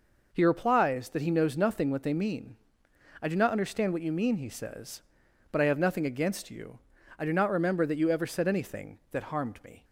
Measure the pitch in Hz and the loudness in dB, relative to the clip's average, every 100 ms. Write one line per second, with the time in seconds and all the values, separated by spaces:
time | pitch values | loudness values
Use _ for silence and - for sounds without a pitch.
0 | _ _ _ - 170 170 233 247 165 127 | _ _ _ 2 4 4 2 4 4 0
1 | 117 156 156 165 160 139 214 - 139 135 | -4 -2 2 4 2 2 0 2 0 0
2 | 147 156 208 160 120 120 _ _ _ _ | 0 0 -2 -4 -10 -20 _ _ _ _
3 | - - 156 175 233 214 190 - 202 170 | -20 -8 -2 2 2 2 -2 0 0 0
4 | 165 160 240 208 123 - 117 - - - | -2 0 0 0 -4 -8 -10 -10 -14 -16
5 | _ _ _ _ _ 151 147 143 180 180 | _ _ _ _ _ 2 2 4 0 0
6 | 147 123 170 196 - 113 113 127 _ _ | -4 0 -2 -2 -10 -14 -14 -16 _ _
7 | - - 156 170 208 185 170 185 151 151 | -20 -6 -2 2 2 2 2 2 2 2
8 | 160 160 165 - 175 196 - 104 101 101 | 2 2 -2 0 0 0 -4 -10 -12 -18
9 | _ 135 - 151 127 104 - - _ | _ -8 -4 -4 -4 -6 -18 -20 _